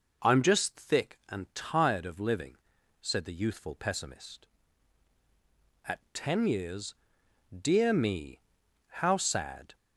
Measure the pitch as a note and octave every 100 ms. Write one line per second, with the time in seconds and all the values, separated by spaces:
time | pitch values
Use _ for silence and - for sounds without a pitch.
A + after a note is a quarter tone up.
0 | _ _ A#2 B2+ C3 G#3 - - - C#3+
1 | G#2 - - G2+ F#2 - - D#3+ D#3 G2
2 | F2 F#2 G#2+ G#2+ C2+ C2+ _ _ _ _
3 | - G#2+ E2 E2+ A2 - - C#2+ - F#2+
4 | D2+ - - - _ _ _ _ _ _
5 | _ _ _ _ _ _ _ _ - F2+
6 | _ - C#3 F#3 A3+ G#2+ E2+ G2 G#2+ -
7 | _ _ _ _ _ F#2 C#3 G3 A#3 G#3
8 | A2 F2+ C#2+ - _ _ _ _ _ -
9 | F3 F#3+ - G2+ D2 C2+ D2 - _